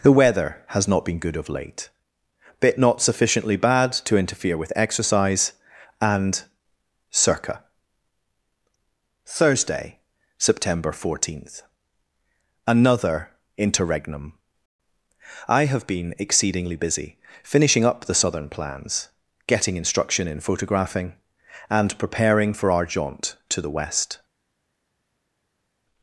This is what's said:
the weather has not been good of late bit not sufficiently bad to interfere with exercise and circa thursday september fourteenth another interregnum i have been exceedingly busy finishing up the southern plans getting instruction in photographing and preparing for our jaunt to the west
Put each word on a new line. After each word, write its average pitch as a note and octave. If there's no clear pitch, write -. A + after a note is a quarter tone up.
the D3
weather A2+
has G2
not G2
been E2+
good D#2+
of D#2
late -
bit B2+
not B2
sufficiently A2
bad B2+
to G#2+
interfere F#2
with D#2+
exercise G2
and G2
circa -
thursday -
september E2+
fourteenth -
another A#2
interregnum D#2
i C3
have C3+
been F2
exceedingly F2+
busy D#2
finishing C#3+
up -
the -
southern D#2+
plans -
getting G2+
instruction -
in D2+
photographing F#2
and G#2
preparing G#2+
for G2+
our F2
jaunt D2+
to -
the D#2
west -